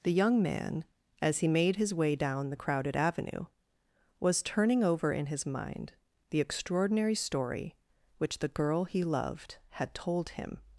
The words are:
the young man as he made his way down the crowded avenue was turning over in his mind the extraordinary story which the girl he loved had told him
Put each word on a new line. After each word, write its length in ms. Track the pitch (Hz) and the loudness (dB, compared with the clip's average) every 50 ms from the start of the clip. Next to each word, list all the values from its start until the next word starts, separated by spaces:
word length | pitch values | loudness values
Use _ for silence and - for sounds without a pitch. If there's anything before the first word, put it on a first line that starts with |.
| - | 0
the 100 | 180 170 | 2 2
young 280 | 185 196 226 247 233 | 4 4 4 4 4
man 440 | 190 151 62 - - - - 160 - _ _ _ _ _ _ _ | 4 2 0 -2 -4 -4 -4 -6 -8 _ _ _ _ _ _ _
as 180 | 147 156 151 - | 0 0 2 2
he 80 | - | 2
made 280 | 160 156 165 170 185 190 | 4 4 6 4 4 2
his 180 | 196 214 202 196 | 0 -2 -2 0
way 220 | 165 156 151 147 | 0 2 2 2
down 340 | 139 147 139 135 135 139 139 | 0 0 -2 0 -2 -2 -4
the 60 | 143 | -6
crowded 420 | - - - 143 135 131 143 - | -4 -2 -2 -2 0 0 0 0
avenue 500 | 139 151 170 - - - - - - 165 - _ _ _ _ _ _ _ _ _ _ _ _ _ _ | 2 2 2 0 -2 -8 -6 -8 -8 -10 -10 _ _ _ _ _ _ _ _ _ _ _ _ _ _
was 240 | - 180 180 - | 2 2 2 2
turning 400 | - - - 214 208 226 254 247 | -2 -2 0 2 4 4 4 4
over 300 | 220 175 170 165 - 151 | 4 4 2 2 2 0
in 140 | - 143 147 | 0 0 -4
his 180 | 143 151 139 - | -4 -6 -6 -4
mind 480 | 151 135 123 - - - - - - - _ _ _ _ _ _ _ | -4 -4 -4 -6 -6 -8 -10 -10 -12 -14 _ _ _ _ _ _ _
the 100 | - 156 | 0 0
extraordinary 720 | 143 - - - - - 180 180 190 202 214 220 214 220 220 | 0 0 -4 -8 -4 -2 0 0 2 2 2 2 2 2 0
story 640 | - - - - 139 127 120 - 101 - 165 - _ _ _ _ _ _ _ _ - | -2 -2 -2 0 0 0 -2 -4 -6 -6 -10 -12 _ _ _ _ _ _ _ _ -4
which 200 | 156 147 - - | -4 -4 -2 -4
the 100 | - 143 | -4 -4
girl 360 | - - 151 147 156 170 185 | 0 0 0 2 2 0 -2
he 200 | - - 185 175 | 0 0 0 0
loved 540 | 165 156 127 - - - - - - - - - - | 2 0 0 0 -4 -6 -8 -12 -18 -20 -20 -20 -20
had 220 | - - 135 - - | -6 -6 -6 -6 -6
told 360 | - - 175 175 175 165 - | -6 -4 -2 -2 -2 -2 -4
him 300 | - - - - - - - - - | -8 -10 -8 -8 -10 -14 -16 -20 -20